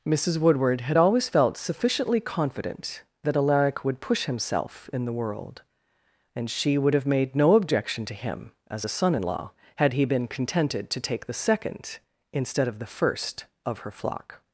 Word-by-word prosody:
Missus 155 +2 +1
Woodward 135 -6 +4
had 150 +6 +1
always 215 +10 +6
felt - - +4
sufficiently 240 -2 0
confident 150 - -5 0.2
that 150 0 0
Alaric 140 -1 +3
would 135 -1 -2
push 240 - 0
himself 120 -7 -4
in 125 -1 -2
the 120 - -4
world, 115 -3 -6 0.7
and 120 -2 -5
she 145 +4 +1
would 145 +1 +3
have 140 -1 +2
made 135 -1 +1
no 150 +8 +7
objection 155 - +1
to 115 - -7
him 100 - -8 0.2
as 110 0 -6
a 110 - -3
son 185 -3 +2
in - - 0
law 90 -2 -5 0.3
had 145 -3 +4
he 140 +2 +2
been 125 -2 +1
contented 130 - -2
to - - -1
take 120 -2 -4
the 120 - -6
second 230 - -2 0.3
instead 135 -1 0
of 110 -3 -6
the - - -8
first - - -2 0.2
of - - -4
her - - -10
flock. - - -8
140 Hz, 180 wpm, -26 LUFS, 125-165 Hz, 0.7 s, no